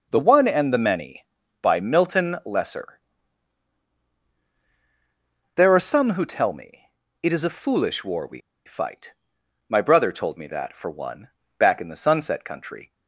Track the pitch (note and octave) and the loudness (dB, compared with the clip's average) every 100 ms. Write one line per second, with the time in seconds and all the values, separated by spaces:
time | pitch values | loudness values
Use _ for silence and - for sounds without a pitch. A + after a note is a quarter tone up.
0 | _ - D#3+ D4 B3+ D3 C#3+ B2 A2+ F#2 | _ 2 4 4 4 0 0 0 0 -2
1 | C#2 - _ _ _ _ F#2+ E2+ G2+ D#3 | -6 -18 _ _ _ _ 0 0 2 0
2 | F3+ F#3+ F3 F3 - G2 E2+ - - _ | 2 -2 -4 -8 -4 -4 -4 -10 -14 _
3 | _ _ _ _ _ _ _ _ _ _ | _ _ _ _ _ _ _ _ _ _
4 | _ _ _ _ _ _ _ _ _ _ | _ _ _ _ _ _ _ _ _ _
5 | _ _ _ _ _ - F#3 F#3 - D4 | _ _ _ _ _ 4 6 6 4 2
6 | B3+ F#3 - - A2 D2 G1+ - _ _ | 0 -2 -6 -2 -4 -4 -18 -20 _ _
7 | _ _ E3+ E3 E3 - C#4+ A#3+ G2 - | _ _ 2 2 0 -4 -2 0 0 -2
8 | G2 E2+ C#2 B1+ _ _ _ - A#1 - | -6 -6 -6 -14 _ _ _ -8 -6 -8
9 | - _ _ _ _ _ _ G#2+ G2+ D#3+ | -20 _ _ _ _ _ _ 0 4 4
10 | A2 - F2 D2+ D2+ D2+ C2+ - F2+ D2+ | 2 -4 -8 -8 -12 -10 -10 -10 -12 -10
11 | C2 B1 A2+ _ _ _ G2+ F2+ E2+ D#2 | -12 -12 -20 _ _ _ 2 2 -8 -2
12 | D3+ D#3 - E2+ - C#2+ - - - _ | 0 0 -2 -6 -8 -14 -14 -18 -20 _